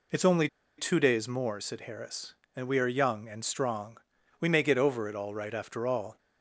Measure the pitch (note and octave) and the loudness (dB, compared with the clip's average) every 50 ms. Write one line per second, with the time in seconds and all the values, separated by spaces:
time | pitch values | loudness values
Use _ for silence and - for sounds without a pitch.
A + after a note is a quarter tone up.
0 | _ _ - D3+ - F#3 F3+ E3+ D#3+ - _ _ _ _ _ - - - F#3 D#3+ | _ _ -4 4 4 4 6 6 2 0 _ _ _ _ _ -10 -4 0 2 4
1 | C#3+ C3 A#2+ A2+ A2 A#2+ B2 C3 B2+ A#2 G#2 G2+ - - B2 G#2+ - - A2 G#2 | 6 6 4 4 0 -4 -6 -4 -2 -4 -4 -6 -8 -10 -10 -10 -12 -14 -12 -12
2 | A#2+ - - - - - _ _ _ _ _ C3+ B2+ B2+ C3+ C3 B2+ B2 B2 C3+ | -12 -12 -12 -12 -12 -14 _ _ _ _ _ -10 -4 0 2 2 2 2 2 2
3 | C#3 B2+ A2 G#2+ G#2+ A2+ G#2+ A2 A2 - - - C#3 B2 A2+ G#2+ G#2 A2 A#2 - | 2 2 2 -2 -10 -12 -12 -8 -8 -6 -4 -2 -2 -2 -2 -4 -8 -12 -16 -20
4 | _ _ _ _ _ _ _ _ E3 E3+ E3 D#3 C#3 D3+ C3+ B2 C#3 D3 B2+ A#2+ | _ _ _ _ _ _ _ _ 0 2 4 4 6 4 4 6 4 2 2 0
5 | G#2+ G#2 G#2 G2+ G2+ G#2 G#2 G#2+ G#2 G#2+ A2+ G#2+ G#2 - - A#2 A2+ B2+ B2+ A2+ | -6 -4 -4 -6 -6 -6 -6 -6 -6 -6 -6 -6 -8 -8 -8 -4 -2 -2 -2 -2
6 | G2 A2 A2 _ _ _ _ _ | -4 -8 -14 _ _ _ _ _